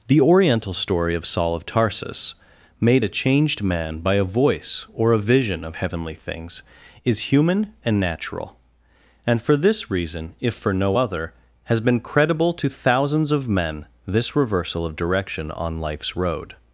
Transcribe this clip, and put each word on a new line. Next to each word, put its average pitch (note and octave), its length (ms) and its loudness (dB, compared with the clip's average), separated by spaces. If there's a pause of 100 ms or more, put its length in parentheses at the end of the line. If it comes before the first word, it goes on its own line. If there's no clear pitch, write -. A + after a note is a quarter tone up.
The D3 140 6
oriental C#3 520 4
story E2+ 420 0
of E2+ 100 -4
Saul E2+ 300 0
of E2+ 100 -8
Tarsus, - 680 -2 (480)
made A#2+ 240 4
a G2+ 40 -2
changed C#3 540 0
man E2 380 -2
by F#2+ 160 2
a G2+ 80 2
voice G2 680 0
or A2+ 200 2
a A2+ 80 4
vision G#2 440 2
of E2 120 -10
heavenly E2 420 -6
things, D#2+ 480 -10 (400)
is - 300 -2
human F3+ 400 2 (120)
and A2 140 2
natural, - 580 -4 (680)
and A#2 160 2
for D3+ 160 4
this G3+ 340 0
reason E2 480 -4
if A#2+ 160 -2
for - 180 -2
no G2 260 2
other F2+ 360 -2 (320)
has A2+ 160 0
been A#2+ 200 2
credible D#3+ 540 0
to C#3+ 140 -4
thousands C#3+ 640 0
of C#3 180 0
men D#2+ 380 -2 (180)
this G#2 320 0
reversal F#2 480 0
of D#2+ 120 -6
direction F2 560 -2
on D#2+ 280 -4
life's D2+ 340 -6
road. E2 400 -4 (180)